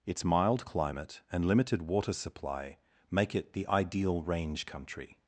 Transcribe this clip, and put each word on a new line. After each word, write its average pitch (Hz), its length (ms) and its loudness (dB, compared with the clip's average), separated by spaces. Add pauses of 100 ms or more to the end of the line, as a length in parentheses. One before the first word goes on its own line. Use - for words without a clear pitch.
Its - 180 -4
mild 92 420 4
climate 73 580 -4 (100)
and 87 140 0
limited 104 380 4
water 95 300 0
supply 69 640 -8 (340)
make 101 240 2
it - 180 -2
the 98 140 -4
ideal 95 560 2
range 82 420 -2
country. 67 520 -12 (100)